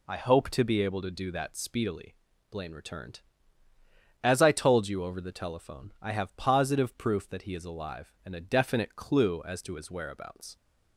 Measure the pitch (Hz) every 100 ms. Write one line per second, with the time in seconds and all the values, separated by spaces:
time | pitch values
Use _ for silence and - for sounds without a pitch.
0 | - 92 120 135 - - 117 107 98 95
1 | 92 87 92 85 78 - - 117 107 82
2 | - _ _ _ _ 104 87 76 - 82
3 | 58 - _ _ _ _ _ _ _ _
4 | _ _ 120 131 156 147 143 120 101 95
5 | 90 92 87 - 90 82 - 76 85 -
6 | 107 107 95 - 135 135 135 139 127 -
7 | 117 101 - 95 104 90 85 82 78 62
8 | - _ - 87 87 127 - 120 - -
9 | - 143 107 82 76 90 - 78 - 90
10 | 76 69 - - - - _ _ _